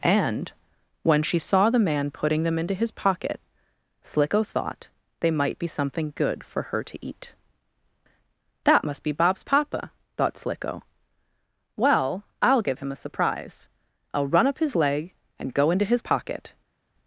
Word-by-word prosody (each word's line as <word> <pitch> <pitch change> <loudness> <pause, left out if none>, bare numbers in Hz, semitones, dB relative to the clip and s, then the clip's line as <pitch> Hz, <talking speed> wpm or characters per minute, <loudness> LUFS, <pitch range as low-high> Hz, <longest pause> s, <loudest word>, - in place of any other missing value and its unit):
And, - - +2 0.5
when 155 -2 +5
she 170 +2 +1
saw 195 +5 +4
the 245 +1 +3
man 145 -8 +1
putting 155 +2 0
them 165 0 0
into 170 +4 -1
his 225 +4 -1
pocket, 195 -2 -1 0.6
Slicko 150 +9 +1
thought 220 - -5 0.3
they 165 - +2
might 145 -3 0
be 170 - -2
something 150 0 -3
good - - -1
for - - -5
her - - -3
to - - -11
eat. - - -11 1.3
"That - - +6
must 145 -1 -5
be 150 - 0
Bob's 175 +5 +2
papa," 290 +1 0 0.2
thought - - 0
Slicko. - - -6 0.9
"Well, 195 - +2 0.2
I'll 260 -2 +6
give 135 -9 -2
him 140 0 -6
a 135 - -11
surprise. - - -3 0.4
I'll 140 -1 0
run 170 - +5
up 275 +1 -1
his 310 -4 0
leg 150 +2 +1 0.3
and 130 - -6
go 145 +3 +4
into 190 +4 +2
his 240 +3 +1
pocket. - - -3
165 Hz, 160 wpm, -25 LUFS, 145-205 Hz, 1.3 s, That